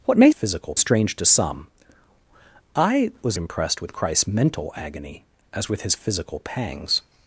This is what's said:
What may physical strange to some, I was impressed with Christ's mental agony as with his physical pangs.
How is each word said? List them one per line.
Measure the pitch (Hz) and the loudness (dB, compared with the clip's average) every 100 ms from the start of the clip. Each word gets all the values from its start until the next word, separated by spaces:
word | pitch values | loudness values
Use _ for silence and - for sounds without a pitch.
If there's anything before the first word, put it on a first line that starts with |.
What | - 233 | 2 8
may | 277 | 6
physical | - 107 85 - | 6 -4 -4 -4
strange | - - 113 104 - | -2 2 2 2 0
to | |
some, | 87 - 82 67 78 _ _ _ _ _ _ _ - - _ | 2 2 2 -4 -16 _ _ _ _ _ _ _ -20 -20 _
I | - 180 277 240 - | 0 2 2 0 -2
was | 120 92 | -4 -2
impressed | 82 - 80 - | -4 -4 -4 -4
with | 85 | -8
Christ's | - 85 78 - | -4 -2 0 0
mental | 104 147 - 76 | 2 2 0 -8
agony | - 76 73 71 73 _ _ _ | -10 -10 -10 -12 -16 _ _ _
as | - 104 | -8 -4
with | 107 | -4
his | 98 | -4
physical | - - 95 - 76 | -4 -4 -6 -6 -10
pangs. | - - 104 69 - - _ _ | -8 -8 -6 -8 -6 -6 _ _